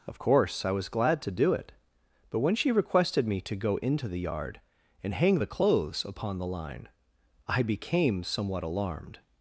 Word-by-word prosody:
Of - - -12
course - - +3
I 95 - 0
was 95 0 -2
glad 150 +9 +2
to 100 - -4
do - - +3
it; - - -6 0.6
but - - -2
when 170 +9 +3
she 270 +1 +2
requested 180 - +3
me 95 -3 -1
to 100 +3 -6
go 100 +1 0
into 130 0 -1
the 90 -2 -5
yard 90 -2 -6 0.4
and 100 +1 -3
hang 180 -1 +4
the - - -1
clothes - - +1
upon 100 -3 -6
the 90 0 -5
line, 80 -8 -8 0.6
I 125 - +2
became 110 - 0
somewhat 95 -1 -3
alarmed. 85 0 -5
100 Hz, 185 wpm, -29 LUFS, 95-150 Hz, 0.6 s, hang